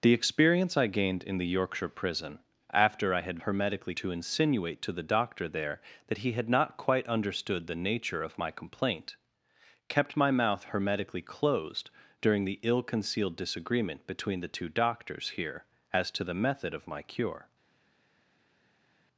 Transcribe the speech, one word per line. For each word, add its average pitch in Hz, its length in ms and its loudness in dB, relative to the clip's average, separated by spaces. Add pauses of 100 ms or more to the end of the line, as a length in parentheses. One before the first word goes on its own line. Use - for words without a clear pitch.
The 120 120 8
experience 170 640 4
I 127 100 4
gained 95 360 0
in 92 140 -2
the 90 80 0
Yorkshire 90 440 0
prison, 80 500 -4 (340)
after 104 400 4
I 90 80 2
had 87 160 -6
hermetically 98 580 -2
to 95 140 -4
insinuate 87 720 0
to - 80 -4
the 85 140 -6
doctor 107 440 0
there 76 320 -4 (280)
that 110 180 -2
he 120 60 0
had 113 160 -2
not 127 280 2
quite 131 300 2
understood 101 640 -2
the 85 80 -4
nature 95 440 -2
of 80 180 -6
my 82 120 -2
complaint, - 640 -4 (720)
kept - 300 0
my 139 160 4
mouth 113 320 2
hermetically 98 580 -2
closed - 680 -2 (320)
during 104 240 4
the 98 160 -4
ill 120 200 4
concealed 101 540 -2
disagreement 90 720 -2
between 95 340 -4
the 87 160 -8
two 87 140 -6
doctors - 600 -2
here 76 360 -6 (260)
as 92 200 2
to - 120 -6
the 90 160 -2
method 123 340 -2
of 78 140 -10
my 73 140 -8
cure. - 480 -6 (1700)